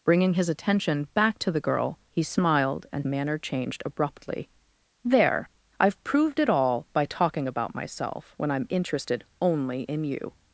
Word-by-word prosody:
Bringing 180 +2 +5
his 180 -2 +2
attention 165 -3 +1
back 215 0 +4
to 190 - 0
the 155 - 0
girl, - - -1
he 165 - 0
smiled 150 -4 +2
and 145 0 -5
manner 140 +2 -1
changed 130 -4 -4
abruptly. - - -4 0.5
"There! 250 +1 +4 0.3
I've 195 0 +4
proved 300 +1 +2
it 300 - +4
all 130 -3 +3
by 150 -2 +3
talking 155 -3 0
about 130 - -3
myself - - -7
when 150 - -1
I'm 135 -2 -1
interested 150 -9 -2 0.2
only 140 -8 +1
in 150 +3 -4
you. 140 -3 -5
155 Hz, 160 wpm, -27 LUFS, 140-185 Hz, 0.5 s, Bringing